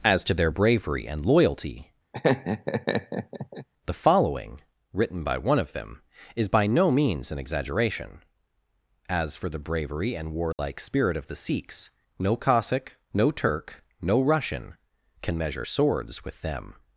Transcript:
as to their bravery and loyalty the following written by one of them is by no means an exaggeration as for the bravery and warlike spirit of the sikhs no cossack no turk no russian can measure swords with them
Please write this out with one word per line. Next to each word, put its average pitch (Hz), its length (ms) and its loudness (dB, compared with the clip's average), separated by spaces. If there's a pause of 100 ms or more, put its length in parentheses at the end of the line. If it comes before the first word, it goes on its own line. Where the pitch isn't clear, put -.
as 98 200 6
to 98 100 0
their 82 160 4
bravery 80 600 2
and 73 180 -6
loyalty 110 640 2 (1900)
the 87 80 -4
following 71 680 2 (320)
written 90 320 -2
by 65 140 0
one 117 200 2
of 87 140 -2
them 55 300 -12 (340)
is 110 140 0
by 104 160 4
no 147 260 4
means 113 400 2
an 73 60 -4
exaggeration 69 840 -2 (840)
as 82 300 -2
for 92 100 -6
the 78 120 -6
bravery 80 540 -2
and 80 200 -6
warlike 80 480 -4
spirit 107 340 0
of 78 120 -6
the - 80 -8
sikhs - 540 -4 (300)
no 98 160 2
cossack 127 640 0 (160)
no 117 180 4
turk - 540 -4 (160)
no 98 180 2
russian 131 560 -2 (460)
can 85 160 -2
measure 69 260 -4
swords 69 640 -2
with - 160 -12
them 57 360 -6 (200)